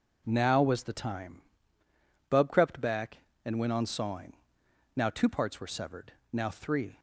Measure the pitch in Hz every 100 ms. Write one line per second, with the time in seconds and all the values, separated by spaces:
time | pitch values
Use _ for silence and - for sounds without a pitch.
0 | _ _ - 117 123 131 139 123 - -
1 | 117 95 90 92 _ _ _ _ _ _
2 | _ _ _ 135 143 - 170 - 123 110
3 | 110 - _ _ 120 113 117 117 113 -
4 | 104 92 90 - _ _ _ _ _ -
5 | 113 - 240 - 107 - 95 - 85 87
6 | - - _ 117 110 - - 151 101 -